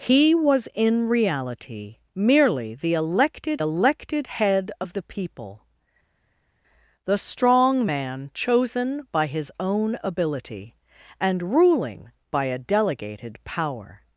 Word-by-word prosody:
He 290 +5 +6
was 285 -6 +3
in 225 +1 +1
reality 125 - -2 0.2
merely 205 - +3
the 165 +8 -2
elected 265 - 0
elected 260 - 0
head 195 -3 0
of 185 0 -8
the 200 - -4
people, 120 - -10 1.5
the 200 +1 +1
strong 255 +1 +3
man 135 -5 -4
chosen 250 +3 0
by 155 -1 +1
his 150 -1 -5
own 215 +5 -1
ability 140 - -5 0.4
and 185 0 -1
ruling 265 - +3 0.2
by 140 -2 0
a 125 -1 -3
delegated 120 - -3
power. 140 - -6
190 Hz, 110 wpm, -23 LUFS, -, 1.5 s, He